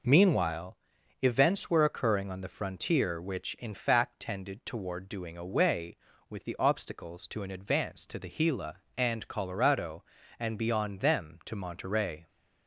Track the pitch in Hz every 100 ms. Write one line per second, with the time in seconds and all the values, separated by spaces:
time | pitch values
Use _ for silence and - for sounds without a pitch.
0 | 123 151 202 113 85 80 90 - _ _
1 | _ _ 131 120 139 202 - 165 151 -
2 | 123 101 98 95 92 - 98 92 - 160
3 | 98 85 90 92 - - 113 104 - 120
4 | 123 _ - 98 95 101 - 117 92 87
5 | 95 101 87 85 90 113 180 98 85 -
6 | _ _ _ 104 - - 135 147 - -
7 | 85 87 - 113 98 95 101 151 104 -
8 | - - 87 - 165 117 78 - _ -
9 | 123 113 - - 92 92 131 127 85 78
10 | _ - - - 117 107 113 110 104 98
11 | 135 139 78 80 - 104 90 85 95 107
12 | 98 80 82 _ _ _